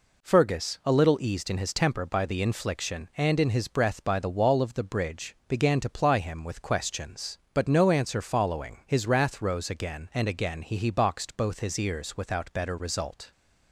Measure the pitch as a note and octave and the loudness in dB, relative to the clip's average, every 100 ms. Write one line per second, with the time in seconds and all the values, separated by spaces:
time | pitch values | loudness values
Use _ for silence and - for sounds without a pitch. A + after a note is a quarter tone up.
0 | _ _ - F#3 A#2 E2+ - - C#3 C3+ | _ _ 4 6 6 0 -6 -4 2 6
1 | D#3+ D3 B2 F#2+ - F#2+ F#2+ - D#3 - | 6 4 0 -2 -2 -4 -2 0 0 0
2 | F2 G2 F#2+ F#2 G2+ A2 G#2+ E2+ - E2+ | -2 -2 0 0 0 0 -4 -4 -6 -8
3 | E2 - D3+ D#3 C#3+ A#2+ G#2+ - A2+ - | -8 -2 0 2 2 0 -2 0 0 0
4 | - F#2+ F#2 F#2 A2+ C3+ B2+ B2 G2+ A2 | -2 0 0 2 4 4 0 -4 -4 -2
5 | E2 D#2+ - _ _ B2 C#3+ C#3+ - - | -2 -6 -14 _ _ 2 2 2 -2 0
6 | D3 B2+ E2+ D#2+ E2 - - G#2 - - | 2 2 0 -8 -10 -10 -2 -2 -2 -8
7 | D2+ - - - _ C#3 C3+ D3+ F#3 D#3 | -12 -10 -12 -12 _ -2 2 4 6 4
8 | B2 G#2+ - B2 G2 D#2+ A#2+ - _ C3+ | 0 -4 -2 0 0 -2 -6 -14 _ -2
9 | G#2+ B2+ C#3 - G#2 F2 - F#2 F2 D2+ | 2 2 2 0 -2 -2 -4 -6 -6 -6
10 | E2+ B2 G#2+ F2+ F#2 E2 F2 G#2+ A#2 G#2+ | -6 -2 -2 0 -4 -4 -6 -2 0 2
11 | G#2+ - - - G#2+ - G2+ - G2+ D#2+ | 2 0 -10 -4 -4 -2 -6 -2 -2 -4
12 | - - F#2+ F2+ - - F2 F2 F2 - | -6 -8 -4 -4 -4 -6 -4 -4 -4 -4
13 | D2+ - - _ _ _ _ | -6 -10 -20 _ _ _ _